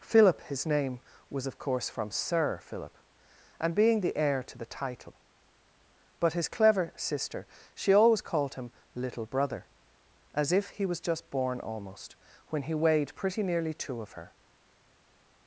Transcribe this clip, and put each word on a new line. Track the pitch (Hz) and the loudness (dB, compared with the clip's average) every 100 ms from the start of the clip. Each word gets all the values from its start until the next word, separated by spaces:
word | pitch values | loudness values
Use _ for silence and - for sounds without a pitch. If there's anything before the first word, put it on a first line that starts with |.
Philip | - 220 208 - | 6 8 8 6
his | - 135 | -6 -6
name | 160 147 135 123 - - _ | 0 0 0 -6 -14 -20 _
was, | 139 131 | -6 -6
of | - | -6
course, | - 127 - | -2 -2 -2
from | - 107 | -6 -4
Sir | - - 170 143 90 | -4 -2 -2 0 -4
Philip, | - 101 73 - _ _ _ - - _ | -6 -8 -8 -14 _ _ _ -20 -20 _
and | 165 165 | -2 2
being | 226 220 | 2 2
the | 180 - | 0 0
heir | 147 139 | 0 0
to | - - | -4 -12
the | 117 | -12
title; | - 135 123 - - _ _ _ _ _ _ _ _ _ _ | -8 -8 -8 -16 -20 _ _ _ _ _ _ _ _ _ _
but | 170 | 0
his | 170 160 | 0 -6
clever | - 220 202 165 - | 4 4 6 -2 -6
sister | - 143 - 95 101 - - | -6 -4 -4 -8 -10 -20 -20
she | - - | -4 4
always | 196 233 220 | 6 6 4
called | - 160 139 | 0 -2 -2
him | - 123 _ _ | -6 -12 _ _
'little | 123 123 120 110 | -6 -4 -4 -4
brother,' | 131 139 104 - _ _ _ _ _ _ - | 0 0 -2 -10 _ _ _ _ _ _ -2
as | 143 | 2
if | 185 196 | 0 0
he | - 190 | -4 -4
was | 175 | -2
just | - 160 _ | -2 -4 _
born | 135 127 127 | -2 -2 -2
almost, | - 110 101 95 - - - - _ | -6 -8 -8 -12 -18 -20 -20 -20 _
when | 151 | -4
he | 131 156 | -2 0
weighed | 160 156 143 | 4 2 0
pretty | - 190 202 | -4 -4 -2
nearly | 190 170 160 | 0 0 -2
two | 156 - 120 | -6 -6 -6
of | 107 - | -8 -12
her. | 85 _ _ _ _ _ _ _ _ _ _ _ | -16 _ _ _ _ _ _ _ _ _ _ _